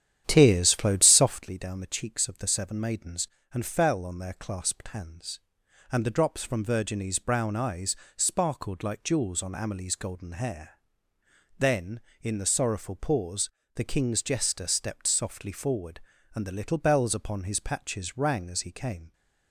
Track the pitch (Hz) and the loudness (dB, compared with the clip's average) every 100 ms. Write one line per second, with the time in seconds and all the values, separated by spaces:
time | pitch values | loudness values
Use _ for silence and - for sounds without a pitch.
0 | _ _ - - 135 90 87 - 107 98 | _ _ 4 10 10 10 4 4 2 6
1 | - - 131 - - 92 92 95 92 - | 8 10 6 2 -12 -10 -8 -8 -8 -8
2 | 113 - - 92 101 - 95 107 113 110 | -6 -4 -4 -4 -2 -2 -2 -4 -2 -4
3 | 85 87 - _ _ 120 113 - 165 104 | -6 -8 -8 _ _ -6 -2 2 2 2
4 | 90 90 92 - - 95 - - - 113 | -4 -8 -8 -8 -8 -4 -4 -6 -10 -10
5 | 82 82 - - _ _ _ _ - 123 | -10 -14 -14 -14 _ _ _ _ -2 0
6 | 113 110 156 - - 117 104 117 104 104 | 2 2 2 0 -4 -4 0 0 0 -4
7 | 95 90 - 120 110 107 127 87 95 - | -4 -4 0 0 0 -2 -4 -4 -6 -6
8 | - - - - 170 127 - 92 107 107 | -10 -2 0 2 0 0 -8 -4 -4 -4
9 | - 165 104 87 92 95 110 95 92 - | 0 0 0 -4 -6 -6 -4 -4 -6 -6
10 | 98 90 87 85 123 80 78 _ _ _ | -6 -8 -10 -6 -6 -6 -14 _ _ _
11 | _ _ _ _ _ - 135 110 87 113 | _ _ _ _ _ 0 2 2 -4 -12
12 | - _ 117 107 95 - 127 104 - 95 | -14 _ -4 -2 0 2 2 0 -4 -8
13 | - 147 85 101 - _ _ - 113 156 | 0 0 0 -4 -6 _ _ -8 0 0
14 | 123 110 - 127 - - 87 - - - | 2 0 -2 -2 -2 -2 -2 -2 -4 -6
15 | - - 98 - 101 - 139 120 85 82 | -2 0 -2 -8 -10 -6 -2 -2 -4 -14
16 | - _ _ 113 95 95 107 165 156 147 | -20 _ _ -6 -6 -6 -4 0 4 4
17 | 120 - - 101 92 104 - 143 - - | 4 -2 -4 -6 -2 -4 -4 -6 -6 -8
18 | 87 - 147 120 87 90 90 - 131 87 | -8 -2 0 0 -4 -6 -6 -8 -6 -6
19 | 82 _ _ _ _ | -12 _ _ _ _